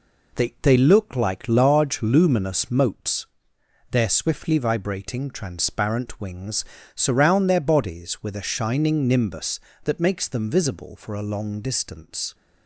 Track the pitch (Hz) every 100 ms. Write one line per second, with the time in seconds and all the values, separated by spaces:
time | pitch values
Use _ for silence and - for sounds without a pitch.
0 | _ _ _ - 120 _ 143 127 135 208
1 | - 131 101 95 - 117 131 147 151 -
2 | 107 135 175 117 95 92 - 123 131 -
3 | - - - _ _ _ _ _ _ 127
4 | 113 - - 156 - 156 120 113 101 98
5 | - 120 139 - 95 87 - - 107 117
6 | 123 - 98 90 98 107 - - - -
7 | - 123 151 196 190 180 143 156 107 85
8 | 87 - 107 101 - - 113 135 156 156
9 | 127 127 107 80 - - - _ - 156
10 | 175 180 - 120 107 160 156 90 - -
11 | - 104 104 104 107 104 120 - - 80
12 | 80 - - - _ _